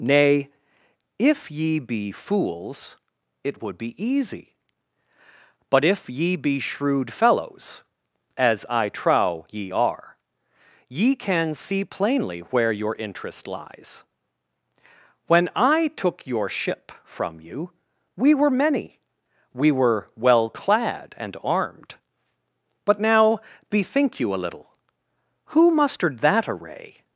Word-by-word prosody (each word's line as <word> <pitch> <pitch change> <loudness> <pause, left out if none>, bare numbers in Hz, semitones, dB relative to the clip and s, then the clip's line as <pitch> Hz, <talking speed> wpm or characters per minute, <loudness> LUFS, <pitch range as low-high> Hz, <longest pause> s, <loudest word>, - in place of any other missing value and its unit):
"Nay, 145 0 +5 0.7
if 280 - +2
ye 160 +1 -1
be 115 -7 -5
fools, 135 - -4 0.5
it - - -5
would - - -7
be 115 0 -8
easy. 260 -1 -3 1.1
But 135 +2 +5
if 190 -2 +1
ye 165 +8 -1
be 140 -4 -1
shrewd 140 -1 -2
fellows, - - 0 0.5
as 115 -5 +2
I 115 -3 +1
trow 85 -4 +1
ye 100 -3 -9
are, - - -2 0.7
ye 215 - +2
can 170 - -1
see 195 +5 -3
plainly 205 - -2
where 115 +5 +1
your 105 +1 -3
interest 105 -4 -9
lies. - - -11 1.2
When 170 +1 +5
I 310 +7 +4
took 185 - -4
your 110 -5 -2
ship - - -4
from 80 -2 -7
you, 145 - -9 0.4
we 280 +10 +5
were 290 0 +3
many, 280 +3 0 0.5
we 145 +4 +3
were 120 -6 +1
well 115 -1 +4
clad 215 +4 -1
and - - -9
armed; - - -3 0.9
but 205 0 +3
now, 220 0 +5 0.3
bethink 220 +7 +1
you - - -1
a - - -5
little, - - -9 0.7
who 335 +2 +6
mustered 265 - +1
that 210 - +3
array? 470 -4 -10
155 Hz, 120 wpm, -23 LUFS, -, 1.2 s, who